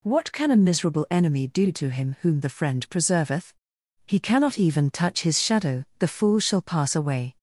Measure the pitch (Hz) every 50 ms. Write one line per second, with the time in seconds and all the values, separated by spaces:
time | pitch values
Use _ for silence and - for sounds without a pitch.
0 | _ 208 254 320 - - - - 302 302 262 214 190 180 170 151 - 170 151 156
1 | 151 _ 175 175 175 160 143 135 135 131 _ 185 202 196 160 - 151 135 127 131
2 | 135 135 135 _ - 175 156 143 135 135 - - 160 147 131 127 - _ - 180
3 | 156 - 185 170 156 - 139 170 - - _ _ _ _ _ _ _ _ _ _
4 | _ - 208 190 - - 226 269 294 277 - - 196 165 147 156 143 139 - -
5 | 170 175 - - - 165 151 - - - 220 220 196 143 131 127 135 _ _ _
6 | 180 160 - - 214 208 208 220 - - 214 185 - - 170 160 143 139 - 160
7 | 147 143 135 127 123 131 _ _